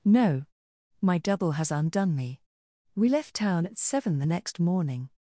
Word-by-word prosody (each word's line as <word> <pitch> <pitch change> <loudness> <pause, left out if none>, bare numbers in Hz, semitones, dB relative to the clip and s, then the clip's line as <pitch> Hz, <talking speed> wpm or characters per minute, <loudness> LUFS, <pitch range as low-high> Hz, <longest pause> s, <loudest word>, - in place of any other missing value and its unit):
No! 205 - +5 0.5
My 180 -4 +3
double 185 -2 0
has 160 +1 -1
undone 160 +4 0
me. 130 0 -6 0.5
We 225 +4 +4
left 295 +4 0
town 185 -5 +1
at 210 +3 -14
seven 255 - 0
the 145 - 0
next 175 +2 -3
morning. 155 -8 0
175 Hz, 155 wpm, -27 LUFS, 150-205 Hz, 0.5 s, No